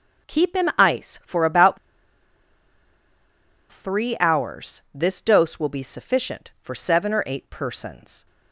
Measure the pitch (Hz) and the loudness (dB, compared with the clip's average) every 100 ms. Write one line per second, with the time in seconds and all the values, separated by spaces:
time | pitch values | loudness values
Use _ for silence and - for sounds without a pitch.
0 | _ _ _ 302 349 370 349 - 185 127 | _ _ _ 0 0 0 -2 4 2 2
1 | - - - 175 160 170 185 - _ _ | -6 -8 -4 0 2 6 6 4 _ _
2 | _ _ _ _ _ _ _ _ _ _ | _ _ _ _ _ _ _ _ _ _
3 | _ _ _ _ _ _ _ - - 196 | _ _ _ _ _ _ _ -14 -6 -4
4 | 240 240 170 156 107 65 - - _ 139 | -4 0 0 0 -2 -10 -12 -12 _ -4
5 | 175 - - 202 165 - 147 139 131 - | -2 0 4 4 4 -2 -4 -4 -4 -6
6 | - 254 - - - _ - 127 - 165 | -2 -2 -2 -8 -14 _ -10 -6 0 0
7 | 202 214 - 135 _ - 131 - 98 69 | 0 -4 -4 -8 _ -8 -8 -6 -10 -14
8 | - - - _ _ | -12 -12 -14 _ _